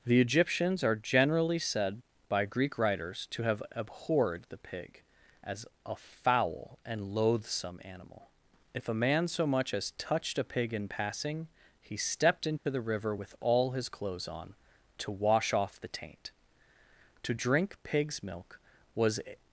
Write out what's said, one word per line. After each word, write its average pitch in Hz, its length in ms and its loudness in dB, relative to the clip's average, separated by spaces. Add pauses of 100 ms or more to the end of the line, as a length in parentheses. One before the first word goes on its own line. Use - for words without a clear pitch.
The 123 160 8
Egyptians 170 600 2
are 113 120 4
generally 160 640 2
said 104 420 -2 (260)
by 101 180 2
Greek 131 320 0
writers 95 540 -2
to 120 120 -4
have 107 180 0 (140)
abhorred 113 760 0
the 78 80 -12
pig - 440 -12 (420)
as 101 220 -8 (200)
a 110 80 -6 (300)
foul 117 600 2
and 107 240 -6
loathsome 107 760 0
animal. 92 460 -16 (440)
If - 160 -6
a 113 60 0
man 139 320 2
so 165 180 0
much 131 280 0
as 101 240 -4
touched - 420 -2
a 131 40 0
pig 120 300 -2
in 104 140 -4
passing, 151 600 -6 (360)
he 107 140 -8
stepped - 500 2
into 156 240 -2
the 131 100 -2
river 110 340 0
with 101 280 -8
all 123 300 2
his 127 180 -4
clothes 90 400 -6
on, 85 240 -10 (460)
to - 140 -6
wash 104 400 2
off 101 280 0
the - 60 -10
taint. - 460 -14 (880)
To 120 120 -2
drink 135 500 2
pig's 151 400 -2
milk 90 360 -10 (360)
was 107 260 2 (320)